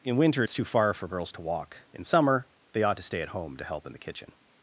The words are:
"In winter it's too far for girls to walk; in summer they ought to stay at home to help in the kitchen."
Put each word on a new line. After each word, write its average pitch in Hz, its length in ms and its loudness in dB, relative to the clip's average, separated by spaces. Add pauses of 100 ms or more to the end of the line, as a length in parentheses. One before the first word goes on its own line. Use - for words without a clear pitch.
"In 123 140 0
winter 139 260 4
it's 110 120 0
too 120 100 -2
far 107 300 2
for 92 160 -6
girls 87 240 -4
to - 80 -12
walk; 80 380 -6 (140)
in 95 120 -12
summer 139 420 4 (240)
they 107 140 2
ought 101 140 2
to 92 40 -8
stay 90 180 -4
at 78 100 -6
home 80 260 -8
to 71 80 -10
help 76 200 -8
in 67 60 -14
the - 80 -16
kitchen." - 340 -14 (300)